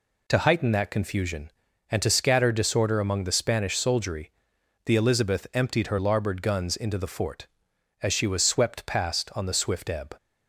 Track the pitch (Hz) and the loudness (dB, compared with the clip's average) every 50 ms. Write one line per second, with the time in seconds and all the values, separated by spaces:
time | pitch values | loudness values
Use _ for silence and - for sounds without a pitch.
0 | _ _ _ _ _ _ - 104 - 147 175 170 131 117 110 101 104 - - 107 | _ _ _ _ _ _ 0 4 4 4 4 4 2 2 2 2 0 0 -2 -4
1 | 95 - - 101 92 87 85 76 73 - _ _ _ _ _ _ _ _ 117 104 | -4 -2 -2 -2 -2 -2 -4 -8 -10 -12 _ _ _ _ _ _ _ _ -4 0
2 | - 110 - - - 139 127 127 123 120 113 110 107 - - 120 113 107 110 107 | 0 2 0 2 2 4 4 4 4 2 2 0 -2 0 2 2 2 2 0 0
3 | 101 101 98 98 92 90 - - - - 117 110 101 95 - - - 127 127 120 | 0 0 -2 -2 -2 -2 -2 0 0 0 0 0 0 -2 -4 -2 0 2 2 2
4 | 101 95 80 78 78 - _ _ _ _ _ _ _ _ _ _ _ - 113 110 | 0 -2 -6 -8 -10 -14 _ _ _ _ _ _ _ _ _ _ _ 2 2 4
5 | 110 123 123 117 117 95 98 90 - - - 127 131 123 - 117 101 - 107 98 | 4 4 4 2 2 0 0 -2 -2 -4 -2 -2 -2 0 0 -2 0 0 -2 0
6 | 95 101 107 107 104 104 95 90 92 110 101 95 90 87 - - 120 107 98 95 | 2 2 2 2 0 -2 -4 -2 -2 0 0 0 -2 -2 -4 -4 -4 -4 -2 -4
7 | 90 87 - - 101 76 - - - _ _ _ _ _ _ _ _ _ _ _ | -4 -6 -4 -4 -4 -4 -4 -12 -18 _ _ _ _ _ _ _ _ _ _ _
8 | - 101 - - 117 104 92 90 - - - - 120 113 - - - - - 113 | -2 -2 0 0 0 -2 0 0 0 2 4 4 2 2 0 -12 -10 -2 -2 -2
9 | 90 85 - - - - - 110 98 92 90 - - - 95 - - - 87 76 | 0 0 -2 -4 -6 -4 -6 -6 -4 -2 -2 -2 -2 -2 -4 -4 -4 -6 -6 -6
10 | 69 - - - _ _ _ _ _ | -8 -12 -16 -20 _ _ _ _ _